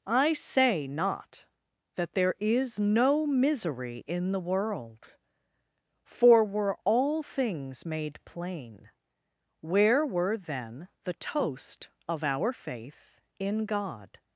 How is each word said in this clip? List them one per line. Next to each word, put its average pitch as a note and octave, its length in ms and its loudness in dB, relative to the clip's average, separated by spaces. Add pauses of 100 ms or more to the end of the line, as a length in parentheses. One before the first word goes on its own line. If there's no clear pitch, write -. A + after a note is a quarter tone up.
I C4+ 280 2
say A#3+ 540 2
not D#3 580 -4 (500)
that F3 180 -4
there F#3 260 2
is A#3 400 0
no B3+ 480 4
misery F#3 800 0
in F3+ 240 -2
the F#3+ 80 -2
world, F3 760 -4 (880)
for A#3 400 6
were G3+ 400 -2
all C#4 380 2
things E3 640 -4
made D#3 400 -4
plain, C#3+ 640 -10 (680)
where G#3 460 4
were G3 320 0
then C3+ 500 -6 (160)
the F3+ 100 -4
toast - 760 -4 (180)
of D#3+ 160 -4
our D3 280 0
faith - 680 -12 (200)
in G#3 260 -2
God F3+ 540 -6 (160)